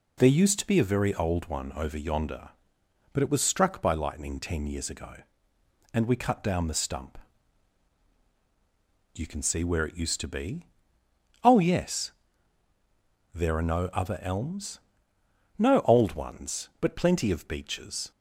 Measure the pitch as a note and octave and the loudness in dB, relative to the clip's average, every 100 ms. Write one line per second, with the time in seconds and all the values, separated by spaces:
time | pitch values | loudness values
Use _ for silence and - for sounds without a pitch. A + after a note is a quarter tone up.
0 | _ - B2+ C#3+ G3 - - G3 G2 G2+ | _ 4 6 6 4 2 0 2 4 2
1 | G2+ G2 E2 E2+ - C#2+ C2+ D2 D#2 D2+ | 2 0 0 -2 -2 -8 -8 -6 -6 -4
2 | D2+ D#2 D2+ C2 - _ _ _ _ _ | -4 -2 -2 -8 -14 _ _ _ _ _
3 | _ - C3+ C#3+ - - F#3+ - F2+ D#2+ | _ -2 0 0 0 2 0 2 0 0
4 | D2 - C#2+ C#2 - D#2+ D2 C#2+ - - | -2 -4 -8 -8 -4 -4 -2 -4 -8 -10
5 | - - - _ _ _ _ _ _ A#2+ | -14 -18 -20 _ _ _ _ _ _ -2
6 | A2+ B2+ - A2+ A2 F2+ D#2+ D#2 - C#2 | 2 0 0 -2 0 0 0 -2 -4 -8
7 | C2+ - - _ _ _ _ _ _ _ | -10 -18 -20 _ _ _ _ _ _ _
8 | _ _ _ _ _ _ _ _ _ _ | _ _ _ _ _ _ _ _ _ _
9 | _ - D#2+ D2+ - E2+ F2 E2+ D#2 - | _ -10 -8 -4 -4 -2 0 0 0 -2
10 | F2 - C#2+ C#2 D#2 E3 - _ _ _ | -4 -4 -6 -6 -6 -8 -12 _ _ _
11 | _ _ _ _ A#3+ B3 E3 B2+ - - | _ _ _ _ 6 6 6 2 -2 -6
12 | - _ _ _ _ _ _ _ _ _ | -8 _ _ _ _ _ _ _ _ _
13 | _ _ _ D#2+ E2 D#2+ E2 E2 F2+ G#2 | _ _ _ -2 0 2 0 0 -2 -4
14 | F2+ G2+ F#2 F#2+ C#3 G3+ G3 - _ _ | -4 -6 -4 -4 -4 -8 -12 -16 _ _
15 | _ _ _ _ _ - A#3 C4+ - A#2+ | _ _ _ _ _ 0 4 4 6 6
16 | G#2+ D#2 B1+ - - - - _ D#3+ - | 6 -2 -10 -10 -10 -10 -12 _ -4 2
17 | F3 F3+ A2 D#2+ - D2 C#2+ - - - | 2 2 2 -2 -4 -10 -8 -12 -10 -10
18 | - _ | -12 _